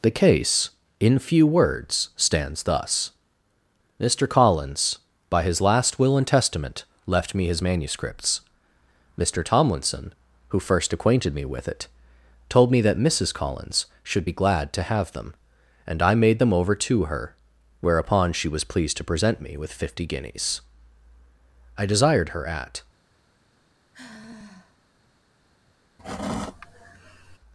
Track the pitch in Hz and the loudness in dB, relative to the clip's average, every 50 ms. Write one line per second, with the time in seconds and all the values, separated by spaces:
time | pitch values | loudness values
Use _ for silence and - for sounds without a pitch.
0 | - 110 - - 196 175 98 65 - - - - - - _ _ _ _ _ _ | 0 0 2 4 4 4 4 4 0 -2 -2 -2 -2 -4 _ _ _ _ _ _
1 | 101 113 131 131 - - 170 165 156 151 156 180 127 76 65 58 58 - - - | 2 4 4 2 0 2 4 4 4 6 4 4 2 2 0 -6 -8 -6 -6 -6
2 | - - _ - - - - 78 71 67 73 - - - 80 67 - - - - | -6 -6 _ -2 -2 0 0 0 -2 -4 -8 -6 -2 -2 -2 -2 -2 -4 -4 -4
3 | - - _ _ _ _ _ _ _ _ _ _ _ _ _ _ _ _ _ _ | -4 -8 _ _ _ _ _ _ _ _ _ _ _ _ _ _ _ _ _ _
4 | - 120 - - 139 - - 135 123 110 87 78 71 69 71 - - - - - | -2 -2 0 0 -2 2 4 6 6 6 4 2 -2 -6 -4 -4 -4 -4 -4 -8
5 | _ _ _ _ _ _ 87 87 82 92 85 - 95 98 107 123 123 - - - | _ _ _ _ _ _ 0 0 0 0 -2 2 2 2 2 2 0 -2 0 2
6 | 131 135 139 135 131 - - 131 - - - 82 71 62 - - - _ _ _ | 2 2 2 0 2 4 2 2 2 2 -4 -6 -8 -8 -12 -16 -18 _ _ _
7 | _ - 92 87 - - - 98 90 85 87 82 90 90 92 85 73 - - - | _ 0 0 0 0 -2 -4 -2 -2 -2 -2 -2 0 0 0 0 -2 -6 -8 -8
8 | - 62 - - - - - - _ _ _ _ _ _ _ _ _ _ _ _ | -8 -10 -10 -6 -4 -4 -4 -4 _ _ _ _ _ _ _ _ _ _ _ _
9 | _ _ _ - 87 - - 90 80 - 113 123 160 131 87 71 - - - 67 | _ _ _ -4 -4 -2 -2 -4 -2 2 2 2 2 2 0 -2 -4 -6 -6 -6
10 | 67 95 - _ _ _ _ _ _ _ - 95 - - 95 85 - - - 85 | -12 -14 -16 _ _ _ _ _ _ _ -4 -4 0 0 0 0 0 -2 -6 0
11 | - 110 120 127 - 92 73 71 69 67 67 60 - - - - - - _ _ | 2 2 2 2 0 -2 -4 -4 -8 -6 -8 -8 -8 -8 -10 -10 -14 -18 _ _
12 | _ _ _ _ _ _ _ _ _ _ - 123 123 123 131 123 107 107 92 90 | _ _ _ _ _ _ _ _ _ _ 6 6 6 8 6 4 4 2 2 2
13 | 117 160 - - 92 - - - 78 71 65 - - - - - - _ _ _ | 0 0 0 0 -4 -4 -4 -6 -6 -6 -6 -8 -12 -6 -6 -6 -6 _ _ _
14 | _ - - 98 80 87 85 - 95 98 95 80 73 71 - 104 90 - 110 107 | _ -4 -4 -2 -2 -2 -2 2 2 2 2 2 -2 -4 -6 -6 -4 -2 -2 -2
15 | 90 - - - 53 - - _ _ _ _ _ _ _ _ _ _ - 82 80 | -2 -4 -8 -12 -12 -12 -18 _ _ _ _ _ _ _ _ _ _ -8 -2 2
16 | 85 92 107 117 113 110 110 113 127 120 92 87 90 92 104 - - - 131 107 | 4 4 4 6 6 4 4 4 2 2 4 2 2 0 0 -2 0 0 0 0
17 | 85 76 76 64 57 - _ _ _ _ _ _ _ _ _ _ - 85 85 80 | 0 -2 -4 -8 -8 -10 _ _ _ _ _ _ _ _ _ _ 0 2 2 2
18 | 78 - 107 98 90 87 85 - - 82 76 78 - - - 98 82 76 - - | 2 2 2 2 2 2 0 -2 -4 -4 -4 -4 -6 -4 -2 -2 -2 -2 -4 -8
19 | - - 85 78 107 110 107 - 73 - 73 71 76 - - - 82 78 - - | -4 -4 -2 0 0 0 0 -2 -10 -12 -10 -10 -12 -12 -8 -8 -8 -8 -6 -8
20 | 87 80 85 67 67 58 - - - - - - - _ _ _ - - _ _ | -8 -6 -6 -8 -8 -12 -10 -8 -6 -6 -6 -8 -12 _ _ _ -20 -20 _ _
21 | _ - - _ _ _ _ _ _ _ _ _ _ - - - 101 98 104 101 | _ -20 -20 _ _ _ _ _ _ _ _ _ _ -20 -8 -6 -2 0 2 4
22 | 127 156 156 107 82 - - 85 73 80 82 73 62 - - - - _ _ _ | 4 4 4 2 0 -2 -6 -8 -8 -8 -8 -8 -10 -12 -14 -18 -18 _ _ _
23 | _ _ _ _ _ _ _ _ _ _ _ _ _ _ _ _ _ _ _ - | _ _ _ _ _ _ _ _ _ _ _ _ _ _ _ _ _ _ _ -20
24 | 254 240 220 220 214 226 233 220 208 202 190 185 185 _ _ _ _ _ _ _ | -20 -20 -20 -20 -20 -20 -20 -20 -20 -20 -20 -20 _ _ _ _ _ _ _ _
25 | _ _ _ _ _ _ _ _ _ _ _ _ _ _ _ _ _ _ _ _ | _ _ _ _ _ _ _ _ _ _ _ _ _ _ _ _ _ _ _ _
26 | - - - - - - - - - - - - - - _ - - - - - | -16 -14 -12 -10 -8 -6 -6 -6 -8 -10 -14 -18 -20 -20 _ -20 -20 -20 -20 -20
27 | - - - - - - - _ _ _ | -20 -20 -20 -20 -20 -20 -20 _ _ _